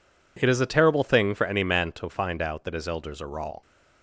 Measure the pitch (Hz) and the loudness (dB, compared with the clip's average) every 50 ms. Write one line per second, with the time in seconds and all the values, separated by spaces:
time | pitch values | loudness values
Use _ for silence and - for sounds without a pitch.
0 | _ _ _ _ _ _ _ - - 123 127 123 131 - - 151 160 160 147 143 | _ _ _ _ _ _ _ 0 2 2 4 2 0 0 2 4 4 4 4 2
1 | 139 - - 117 101 101 104 - 107 92 101 101 95 92 90 90 87 85 - - | 0 4 4 4 4 4 0 0 -2 0 0 0 2 2 2 2 0 -2 -6 -8
2 | - 85 - - 95 90 87 80 82 78 78 78 _ - 80 82 73 85 85 82 | -12 -8 -6 -4 -4 -4 -2 -2 -4 -4 -4 -6 _ -6 -6 -6 -6 -6 -6 -6
3 | 76 76 73 73 78 73 71 78 76 78 - - _ _ _ _ _ _ _ _ | -8 -10 -12 -10 -12 -10 -8 -8 -8 -8 -10 -14 _ _ _ _ _ _ _ _